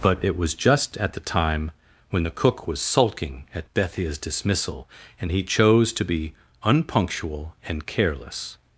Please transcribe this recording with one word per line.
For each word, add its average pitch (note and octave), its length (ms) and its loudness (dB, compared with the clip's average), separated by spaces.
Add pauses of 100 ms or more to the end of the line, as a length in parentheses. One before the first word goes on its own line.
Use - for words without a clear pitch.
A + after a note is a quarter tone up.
But F#2 220 2
it F#2 120 0
was E2+ 200 -2
just - 420 2
at G2 160 -2
the - 60 -8
time D#2+ 520 -2 (380)
when F2+ 140 0
the E2 100 -2
cook - 360 0
was D#2+ 140 -4
sulking D2 720 0
at E2 200 -8
Bethia's F2 440 -2
dismissal - 720 -4 (340)
and E2+ 100 -4
he F#2 120 0
chose A2 500 6
to - 120 -2
be D#2+ 300 -2 (280)
unpunctual F2 920 0 (120)
and D#2 180 -6
careless. - 760 -4 (180)